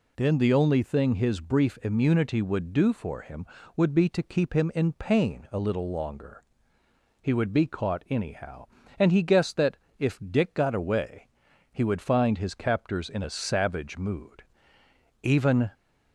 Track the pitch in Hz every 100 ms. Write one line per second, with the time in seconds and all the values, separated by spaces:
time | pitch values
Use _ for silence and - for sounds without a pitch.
0 | _ - 135 151 123 131 151 135 117 143
1 | 135 98 120 98 82 139 139 - 107 107
2 | 135 165 151 117 95 98 87 104 214 226
3 | 113 65 - 76 90 - - - 165 147
4 | 175 - - - 180 160 160 165 165 -
5 | - 220 131 65 76 101 101 90 90 85
6 | 76 71 - - _ _ _ _ _ _
7 | _ _ 135 120 110 123 156 - 101 90
8 | _ 131 95 92 - - - _ - -
9 | 196 190 165 190 165 - 143 - _ _
10 | 131 - 95 120 180 - 139 110 87 107
11 | 67 - _ _ _ _ _ - 113 98
12 | - 123 120 104 98 - - 113 - 95
13 | 82 107 80 - - 101 98 85 76 87
14 | 95 87 - - _ _ _ _ _ _
15 | _ _ 123 143 135 127 113 _ _ _
16 | _